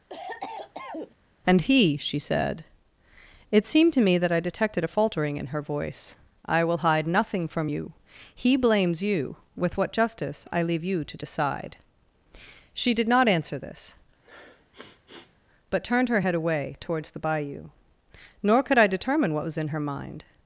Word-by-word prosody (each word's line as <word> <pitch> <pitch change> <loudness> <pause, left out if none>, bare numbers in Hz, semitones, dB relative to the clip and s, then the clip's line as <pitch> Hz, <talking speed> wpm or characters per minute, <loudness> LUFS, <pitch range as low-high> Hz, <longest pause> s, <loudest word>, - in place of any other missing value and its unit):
"And 185 -1 +6
he?" 185 - +5
she 145 +1 -3
said. 150 - -2 0.9
It 215 0 +4
seemed 315 +6 +6
to 260 - +3
me 185 -5 +5
that 175 -1 +1
I 165 - +3
detected 180 +1 -2
a 165 - -1
faltering 165 -7 0
in - - -7
her 150 -1 -5
voice. 145 0 -7 0.3
"I 165 +1 +2
will 170 0 0
hide 155 -2 +2
nothing 190 -2 0
from 160 -2 -4
you. 150 - -6 0.4
He 255 +2 +2
blames 200 - +2
you, 195 -11 -2 0.2
with 180 +1 -2
what 195 - -1
justice 225 -11 -2
I 170 0 +1
leave 170 0 -2
you 185 -4 -2
to - - -11
decide." - - -4 0.9
She 245 -2 +2
did 230 0 0
not 250 -1 +6
answer 170 -6 +1
this, - - -11 1.8
but - - -1
turned 245 +1 +2
her 225 -4 +2
head 185 -2 0
away 160 -5 -2
towards 160 -3 -5
the - - -13
bayou. 150 -3 -4 0.7
Nor 220 +6 +5
could 275 -2 +2
I 225 - +10
determine 200 - 0
what 150 - -3
was 165 -1 -6
in 155 -1 -3
her 155 +1 -5
mind. 145 -1 -8
175 Hz, 160 wpm, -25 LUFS, 155-220 Hz, 1.8 s, I